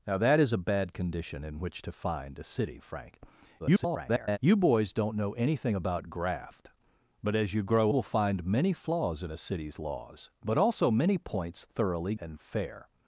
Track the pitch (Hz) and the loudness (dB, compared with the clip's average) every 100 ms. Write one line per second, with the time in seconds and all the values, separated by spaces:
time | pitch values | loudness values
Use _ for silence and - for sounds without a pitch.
0 | - 95 117 151 135 107 90 101 95 - | -2 2 4 4 4 2 2 0 0 -2
1 | 90 82 - 73 78 76 87 - - - | -2 -2 -6 -8 -6 -4 -6 -6 -10 -6
2 | 90 78 69 67 - - 98 58 - - | -4 -4 -8 -12 -8 -4 -4 -6 -12 -12
3 | - _ - _ - _ - 185 175 165 | -12 _ -20 _ -20 _ 4 4 4 -2
4 | 131 117 113 104 147 208 180 113 104 - | 0 0 0 2 4 6 6 4 2 0
5 | 107 107 101 110 120 160 123 101 92 87 | 0 0 -2 0 0 0 0 0 0 -4
6 | 80 85 90 85 - - - _ _ _ | -6 -4 -2 -4 -8 -20 -20 _ _ _
7 | _ _ 104 107 104 104 101 113 110 131 | _ _ -2 0 0 0 2 4 4 2
8 | - 110 101 98 85 110 185 170 - 170 | 0 0 2 0 0 2 2 -2 -2 -2
9 | 107 80 85 78 - 92 76 - 76 65 | -2 -2 -6 -8 -6 -4 -4 -8 -6 -8
10 | 58 78 - _ 104 117 220 - 143 113 | -10 -18 -20 _ -2 2 2 2 2 4
11 | 175 190 - 98 85 - - - 101 85 | 2 0 -2 -4 -4 -8 -10 -2 0 0
12 | 87 107 82 78 - 110 80 107 - _ | -2 -4 -6 -12 -6 -4 -4 -8 -20 _